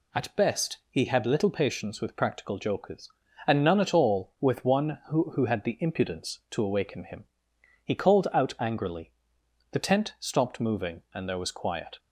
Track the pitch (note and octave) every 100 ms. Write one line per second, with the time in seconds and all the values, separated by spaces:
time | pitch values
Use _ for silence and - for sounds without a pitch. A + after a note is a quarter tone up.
0 | _ C#3+ - - F#3 - - - _ C3+
1 | A#2+ B2+ A2+ D3 G3+ - C3+ - G#2+ -
2 | G#2 - A2+ - - G2 G#2+ F#2+ - -
3 | - _ _ - - C#3+ D3 G3+ F#3 F3
4 | B2+ G2 F#2 _ C#3 A#2 B2+ C3+ D3+ C3+
5 | - D#3 D#3+ D3 A#2+ A#2 A#2+ A2 E3 -
6 | G#2+ D#2+ - - _ - G2+ G2+ G2 -
7 | E2+ F#2+ - _ _ _ _ _ - C3+
8 | F3+ G3+ F3+ E3 C3 - A2+ A2+ F#2+ E2+
9 | E2 _ _ _ _ _ _ C#3 - G3+
10 | G#3 - - D3 B2 - A2+ G#2 F2+ E2+
11 | _ G2 F#2 F#2 F#2 - G2+ E2+ - -
12 | _